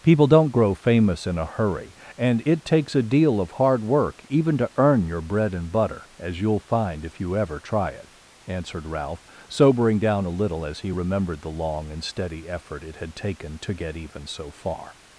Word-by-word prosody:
People 165 -2 +7
don't 155 0 +7
grow 115 -5 +4
famous 110 -5 +3
in 90 -1 -2
a 80 - -3
hurry, 100 0 -3 0.2
and 120 -1 +1
it 160 +1 +2
takes 155 -3 +2
a 135 - +4
deal 135 -2 +4
of 85 -3 -4
hard 130 -3 +3
work 140 +7 0
even 160 +1 +2
to 120 -2 -1
earn 130 - +5
your 85 0 -5
bread 105 +4 -1
and 85 -1 -7
butter, 110 -3 -1
as 85 +1 -8
you'll 105 +1 +1
find 100 -11 -2
if 80 -1 -12
you 95 -1 -4
ever 100 -9 -2
try - - -2
it," - - -16 0.4
answered 90 -3 -8
Ralph, 80 0 -7 0.2
sobering 120 -7 +5
down 105 -2 +1
a 85 0 -5
little 80 -7 -2
as 75 - -9
he 95 - -5
remembered 90 -3 -3
the 80 - -9
long 75 -1 -6
and 80 +1 -10
steady 80 -2 -7
effort 85 -2 -10
it 80 -1 -14
had 80 -1 -11
taken 80 -6 -8
to 105 - -6
get 85 -3 -8
even 75 -3 -13
so - - -9
far. - - -9
100 Hz, 205 wpm, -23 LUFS, 80-120 Hz, 0.4 s, People